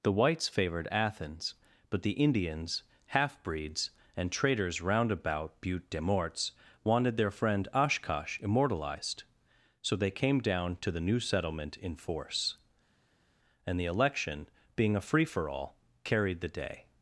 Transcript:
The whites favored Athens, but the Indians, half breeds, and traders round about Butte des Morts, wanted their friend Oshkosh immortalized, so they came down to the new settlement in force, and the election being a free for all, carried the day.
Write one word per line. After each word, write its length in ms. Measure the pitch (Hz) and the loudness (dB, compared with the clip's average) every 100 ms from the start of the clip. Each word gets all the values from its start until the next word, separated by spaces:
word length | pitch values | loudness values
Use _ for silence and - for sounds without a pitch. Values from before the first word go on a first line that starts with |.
The 80 | 107 | 4
whites 360 | 98 135 160 - | 4 4 2 0
favored 400 | - 92 85 80 | 0 0 0 -2
Athens, 600 | 107 110 - 76 80 - - _ _ _ | 0 0 -2 -10 -6 -8 -10 _ _ _
but 100 | 98 | -2
the 100 | 101 | 0
Indians, 720 | - 147 117 85 78 82 - - _ _ | 4 4 4 0 -4 -4 -6 -8 _ _
half 340 | 139 143 - | 2 2 -2
breeds, 480 | 92 80 78 80 - _ _ - | -6 -4 -4 -6 -8 _ _ -4
and 140 | 90 | -2
traders 500 | - 139 120 90 80 | 2 2 2 0 -2
round 300 | 87 107 117 | 2 2 2
about 500 | 90 82 76 80 _ | 0 -2 -2 -4 _
Butte 300 | 92 90 - | -4 -4 -4
des 100 | 80 | -4
Morts, 520 | 82 98 82 - - - - _ | 0 0 0 -4 -8 -8 -20 _
wanted 340 | 107 117 123 113 | 2 4 4 2
their 120 | 104 | 0
friend 380 | - 110 101 95 | 2 2 2 2
Oshkosh 680 | 135 143 - - 76 - - | 2 2 0 -2 -4 -4 -6
immortalized, 840 | 101 117 139 90 71 76 - - - _ _ _ _ _ | 0 2 2 0 -4 -6 -8 -10 -14 _ _ _ _ _
so 160 | - 98 | -2 0
they 120 | 98 | 0
came 300 | - 135 139 | 2 2 2
down 380 | 110 90 87 87 | 2 0 -2 -2
to 140 | - | -2
the 100 | 82 | 0
new 180 | 85 120 | 0 0
settlement 560 | - 95 82 78 73 - | 2 0 0 -4 -8 -8
in 200 | 92 80 | -8 -8
force, 600 | - 80 67 - - - _ _ _ _ _ _ _ _ _ _ - | -6 -6 -6 -4 -6 -8 _ _ _ _ _ _ _ _ _ _ -4
and 120 | 90 | -2
the 60 | 87 | 0
election 640 | 92 139 - - 73 76 _ _ - | 2 0 0 -6 -6 -10 _ _ 0
being 200 | 107 104 | 2 2
a 40 | |
free 260 | - 156 160 | 2 2 2
for 220 | 95 76 | -2 -4
all, 300 | 67 69 _ _ _ | -4 -8 _ _ _
carried 380 | - 110 98 87 | 0 2 2 -2
the 80 | 87 | -6
day. 400 | - 67 - - _ | -6 -8 -10 -18 _